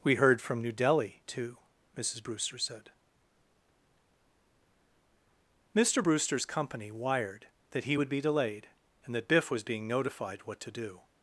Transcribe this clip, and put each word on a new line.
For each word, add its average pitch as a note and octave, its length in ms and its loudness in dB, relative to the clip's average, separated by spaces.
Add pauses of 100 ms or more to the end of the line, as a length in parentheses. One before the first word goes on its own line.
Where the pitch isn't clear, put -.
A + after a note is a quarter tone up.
"We C3+ 120 4
heard B2+ 260 6
from A#2 220 -4
New A#2 80 -4
Delhi, B2 540 0
too," A#2+ 320 -10 (400)
Missus A#2 240 -6
Brewster A2+ 360 -8
said. A2+ 340 -8 (2750)
"Mister A#3 280 4
Brewster's D#3 460 2
company B2 460 -6
wired A2+ 560 -2 (240)
that C3+ 140 -4
he C#3+ 120 2
would C#3+ 140 2
be C#3 120 -2
delayed C3+ 500 0 (340)
and A#2+ 100 -8
that A#2 140 -4
Biff E3+ 240 4
was A#2+ 100 -2
being A2 240 -4
notified A#2 560 -4
what G#2 180 -10
to A#2 120 -12
do." G2+ 320 -10 (180)